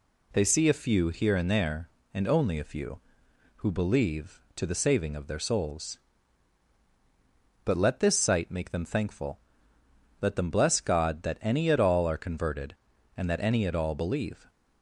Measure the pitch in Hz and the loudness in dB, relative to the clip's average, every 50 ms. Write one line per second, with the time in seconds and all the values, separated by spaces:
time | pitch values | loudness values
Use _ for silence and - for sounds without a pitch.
0 | _ _ _ _ _ _ - 101 101 - - 160 160 156 143 - - 127 107 95 | _ _ _ _ _ _ 0 2 2 4 4 4 4 4 2 2 0 2 2 2
1 | 87 85 82 - 110 107 101 90 85 90 104 110 92 76 76 80 85 _ _ _ | 2 2 0 0 2 2 2 2 2 2 2 2 2 0 -2 -4 -8 _ _ _
2 | _ _ - 95 98 101 143 165 147 101 82 76 71 - - 76 69 58 - - | _ _ -4 -2 0 2 2 2 2 0 0 -2 -4 -6 -8 -8 -6 -6 -10 -12
3 | _ - _ _ _ _ _ _ _ _ _ - - 104 85 92 90 90 113 139 | _ -20 _ _ _ _ _ _ _ _ _ -4 -2 -2 0 0 0 2 2 2
4 | 120 85 76 78 73 - - - _ _ _ - 98 82 87 - - 143 143 110 | 2 0 -2 -4 -8 -10 -18 -20 _ _ _ -6 -4 -4 -4 0 2 2 2 2
5 | 78 76 73 73 71 69 76 78 - - 117 104 82 76 73 78 - - - _ | 0 -4 -6 -8 -8 -8 -8 -6 -4 -2 -2 -2 -2 -4 -8 -10 -12 -12 -14 _
6 | _ _ _ _ _ _ _ _ _ _ _ _ _ _ _ _ _ _ _ _ | _ _ _ _ _ _ _ _ _ _ _ _ _ _ _ _ _ _ _ _
7 | _ _ _ _ _ _ _ _ _ _ _ _ _ - 95 85 92 117 135 - | _ _ _ _ _ _ _ _ _ _ _ _ _ 0 2 4 2 2 2 2
8 | - 202 196 - - - 98 85 85 - 90 90 87 - - 90 82 - - 110 | 2 2 2 2 2 2 2 0 0 -4 -6 -8 -6 -4 -4 -6 -6 -2 -2 -2
9 | 107 98 - - 76 71 71 _ _ _ _ _ _ _ _ _ _ _ _ - | -2 -2 -6 -8 -8 -8 -8 _ _ _ _ _ _ _ _ _ _ _ _ -20
10 | _ _ _ _ - 101 - - 90 85 82 101 131 165 - - - - 90 82 | _ _ _ _ -2 -2 0 0 -2 0 2 2 2 2 2 -2 0 0 2 2
11 | 80 80 80 80 - 82 80 - - 107 117 147 165 165 151 131 110 92 87 87 | 2 0 -2 -2 -4 -6 -6 -2 -2 -2 0 0 2 2 2 4 4 4 4 4
12 | 85 82 80 - - 87 82 73 85 80 71 73 69 71 - _ _ _ _ _ | 2 0 -2 -4 -6 -8 -6 -4 -4 -4 -4 -4 -8 -10 -12 _ _ _ _ _
13 | _ _ _ - 92 87 85 - - 110 120 117 104 87 82 82 80 78 78 73 | _ _ _ -4 -2 -2 -2 0 0 0 2 2 0 0 0 0 0 -2 -2 -2
14 | 82 90 127 151 113 - - - - _ _ _ _ _ _ _ | -2 -2 -2 -2 -4 -6 -8 -12 -20 _ _ _ _ _ _ _